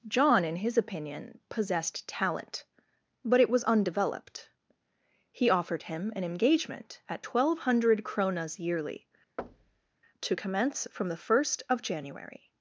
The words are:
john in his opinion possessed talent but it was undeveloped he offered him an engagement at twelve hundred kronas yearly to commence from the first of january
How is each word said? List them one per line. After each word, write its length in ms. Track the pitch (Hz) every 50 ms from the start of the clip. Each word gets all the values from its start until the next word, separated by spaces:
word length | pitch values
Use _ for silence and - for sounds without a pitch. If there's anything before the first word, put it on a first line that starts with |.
| _
john 360 | 220 - 247 277 302 247 196 170
in 140 | 160 165
his 200 | 175 202 233 220
opinion 600 | 240 - - 202 160 151 151 147 147 123 - - - _ _
possessed 580 | - 233 208 - 185 170 160 - - - -
talent 580 | - - - 196 185 160 160 - _ - - - _ _ _ _ _ _ _ _ _ _ _ _
but 160 | 233 247 247
it 100 | 247 -
was 140 | 233 240 -
undeveloped 840 | 233 233 220 196 180 165 208 196 156 - - _ - _ - - _ _ _ _ _ _ _ _ _ _ _ _ _ _ _ _ _
he 180 | _ - 254 190
offered 340 | - 175 170 - 175 160 -
him 280 | - 160 160 185 220 -
an 80 | 196 185
engagement 760 | 170 170 175 220 277 320 320 - - 127 - - _ - - _ -
at 160 | 175 -
twelve 380 | - - - 233 269 311 330 330
hundred 440 | - 254 240 233 226 233 220 202 220
kronas 540 | - - - 196 190 185 170 165 156 - -
yearly 480 | 170 170 175 165 151 147 - - _ _ _ _ _ _ _ - - - - _ _ _ _ _ _ _ _ _ _ _ _ _
to 140 | - -
commence 560 | 185 - - 196 190 190 233 285 294 - - -
from 180 | _ - 202 180
the 80 | 165
first 460 | 160 - - 220 262 302 - - - - -
of 140 | 254 233
january 680 | - - 180 156 143 143 135 - - - - - _ _ _ _